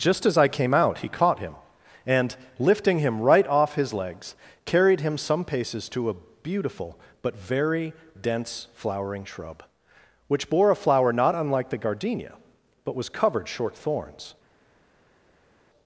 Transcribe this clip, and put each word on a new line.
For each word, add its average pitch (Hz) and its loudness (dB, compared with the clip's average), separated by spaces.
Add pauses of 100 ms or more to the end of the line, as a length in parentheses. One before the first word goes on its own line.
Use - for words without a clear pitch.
Just 185 2
as 185 4
I 151 8
came 131 0
out 147 2
he - -8
caught 170 2
him, 87 -10 (540)
and, 127 0 (220)
lifting 180 2
him 123 0
right 160 6
off 143 0
his 135 -2
legs, 92 -8 (320)
carried 185 4
him 151 -2
some 156 -2
paces 120 -6
to 117 -2
a 104 -4 (260)
beautiful 147 -6 (240)
but 123 -4
very 151 -4 (260)
dense 117 -6
flowering 98 -6
shrub 80 -14 (720)
which 139 -2
bore 196 6
a 185 4
flower 131 4
not 123 2
unlike 139 -2
the 127 -4
gardenia, 110 -6 (520)
but 139 -6
was 123 -6
covered 120 0
short - -6
thorns. 107 -8 (1500)